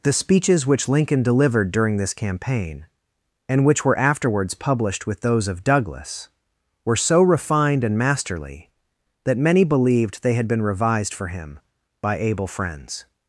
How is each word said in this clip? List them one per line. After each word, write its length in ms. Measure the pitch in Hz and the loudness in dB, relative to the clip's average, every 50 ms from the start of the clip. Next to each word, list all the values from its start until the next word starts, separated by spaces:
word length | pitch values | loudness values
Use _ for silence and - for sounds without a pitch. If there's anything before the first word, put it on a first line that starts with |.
| - | 0
The 100 | 143 135 | 0 0
speeches 520 | - - - 190 190 - - 185 165 127 | 0 2 2 2 2 4 4 2 2 4
which 240 | 131 139 127 - - | 2 0 0 2 0
Lincoln 320 | 135 151 151 - 151 131 | 2 0 2 2 0 2
delivered 500 | 120 120 120 127 143 135 117 113 101 92 | 2 2 4 4 4 4 4 2 0 2
during 260 | 85 110 110 110 107 | 0 0 0 2 0
this 180 | 101 98 92 - | -2 -2 -4 -4
campaign, 720 | - 113 101 92 90 - 131 135 117 92 80 76 71 80 _ _ _ _ _ _ _ _ _ _ _ _ | -6 -6 -6 -6 -6 -4 -4 -4 -4 -4 -6 -10 -12 -16 _ _ _ _ _ _ _ _ _ _ _ _
and 160 | - 131 135 135 | -2 0 4 4
which 220 | 143 147 - - | 4 4 4 2
were 120 | 135 123 - | 2 2 2
afterwards 560 | 127 143 147 - - 127 104 101 95 90 - | 2 0 0 0 0 0 0 0 -2 -2 -6
published 500 | _ - 151 135 117 110 101 92 - - | _ -2 -2 0 0 0 -2 -4 -4 -6
with 160 | 110 101 _ | -6 -6 _
those 260 | - 120 117 113 98 | -2 0 0 0 0
of 160 | 101 92 90 - | -2 -6 -4 0
Douglas, 680 | 135 139 143 117 85 67 64 - - - - - _ _ _ _ _ _ _ _ _ _ _ _ | 2 2 2 0 -4 -10 -14 -14 -14 -14 -14 -16 _ _ _ _ _ _ _ _ _ _ _ _
were 120 | 117 117 | -2 0
so 260 | - - - 165 170 | 0 0 2 4 4
refined 640 | 185 180 175 143 - - 156 151 147 147 143 139 120 | 6 4 4 0 0 -2 0 0 2 2 2 0 0
and 160 | 107 107 110 | 0 0 0
masterly 720 | 123 135 143 135 - - 92 80 71 69 69 76 - _ _ _ _ _ _ _ _ _ _ _ _ | 0 0 -2 -2 -4 -8 -8 -8 -10 -12 -16 -18 -20 _ _ _ _ _ _ _ _ _ _ _ _
that 120 | 131 127 | -2 0
many 260 | 110 143 160 175 190 190 | 2 2 4 4 4 4
believed 600 | 151 147 135 123 127 123 120 113 101 - - - | 4 4 2 4 4 4 2 2 -2 -4 -4 -2
they 100 | 127 117 | -2 0
had 140 | 120 117 | 0 -2
been 160 | 107 117 113 107 | -2 -2 -2 -2
revised 500 | 104 98 92 113 113 113 110 104 - - | -2 -2 -2 0 0 0 -2 -4 -6 -8
for 140 | - 101 | -8 -8
him 320 | 87 87 90 80 73 73 76 _ _ _ _ _ _ _ _ | -8 -8 -10 -12 -14 -16 -20 _ _ _ _ _ _ _ _
by 160 | - 104 104 | -4 -4 -4
able 320 | 80 107 110 107 95 98 90 | -2 -2 -2 -2 -2 -4 -6
friends. 560 | - - 98 87 78 71 62 - - - - _ _ _ _ | -6 -6 -6 -6 -6 -10 -12 -14 -14 -14 -16 _ _ _ _